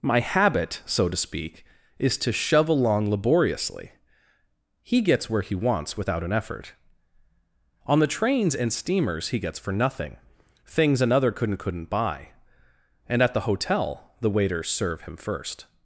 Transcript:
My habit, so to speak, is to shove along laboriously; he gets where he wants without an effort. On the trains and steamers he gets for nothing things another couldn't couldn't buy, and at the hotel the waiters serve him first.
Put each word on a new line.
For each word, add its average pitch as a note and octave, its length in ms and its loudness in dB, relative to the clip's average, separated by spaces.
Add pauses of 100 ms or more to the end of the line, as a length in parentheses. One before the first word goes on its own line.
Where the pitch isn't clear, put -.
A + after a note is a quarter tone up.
My B2 180 2
habit, E3 680 0
so F#2 220 2
to F2 80 -4
speak, - 460 -8 (360)
is C3+ 180 0
to - 140 -2
shove D#3 360 2
along A2 440 2
laboriously; G2+ 800 0 (880)
he - 180 0
gets F3 300 2
where G#2+ 140 2
he - 100 -4
wants F#2 420 -2
without F2 280 -2
an F2 100 -2
effort. - 400 -4 (1120)
On D3 140 4
the D3+ 160 2
trains A3 400 2
and A#2 180 -2
steamers C#3+ 540 -2
he B2 100 -2
gets E2+ 220 -4
for - 120 -6
nothing G#2 460 -2 (480)
things C#3+ 380 2
another B2+ 280 4
couldn't G#2 260 -2
couldn't F2 340 -6
buy, G2+ 380 -2 (800)
and A#2+ 140 2
at B2 140 2
the G#2 120 -2
hotel G#2+ 640 -2 (100)
the A2 100 2
waiters F#2+ 400 0
serve E2+ 300 -4
him - 160 -12
first. - 500 -8 (180)